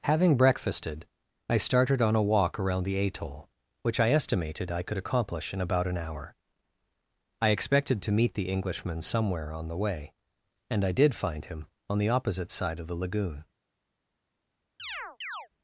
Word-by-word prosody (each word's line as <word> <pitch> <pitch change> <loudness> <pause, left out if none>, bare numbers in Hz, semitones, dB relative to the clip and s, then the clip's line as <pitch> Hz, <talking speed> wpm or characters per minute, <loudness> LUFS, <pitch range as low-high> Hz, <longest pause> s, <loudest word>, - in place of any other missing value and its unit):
Having 155 +2 +5
breakfasted, 120 - +2 0.4
I - - +3
started 130 +1 +3
on 110 -1 +4
a 110 - +4
walk 100 -3 +2
around 95 -2 -1
the 95 0 -1
atoll, 100 0 -4 0.3
which 115 +1 0
I 115 +1 +5
estimated 90 - +2
I 85 0 -2
could 100 +3 -5
accomplish 95 -6 -2
in 95 - -3
about 90 -1 0
an 90 -1 -2
hour. 80 -3 -8 1.1
I 110 - +4
expected 130 +2 +2
to 105 - -1
meet 115 +3 +3
the 95 -3 -3
Englishman 95 -3 -3
somewhere 90 -8 +1
on 80 0 -7
the 85 +1 -6
way, 90 -7 -3 0.6
and 100 -2 +1
I 95 - +1
did 140 +7 +5
find 75 -8 -4
him 80 -3 -10 0.2
on 100 - 0
the 105 +1 +2
opposite 100 -8 0
side 85 -2 +1
of 80 - -9
the 90 - -6
lagoon. 90 -3 -4
95 Hz, 160 wpm, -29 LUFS, 85-115 Hz, 1.1 s, Having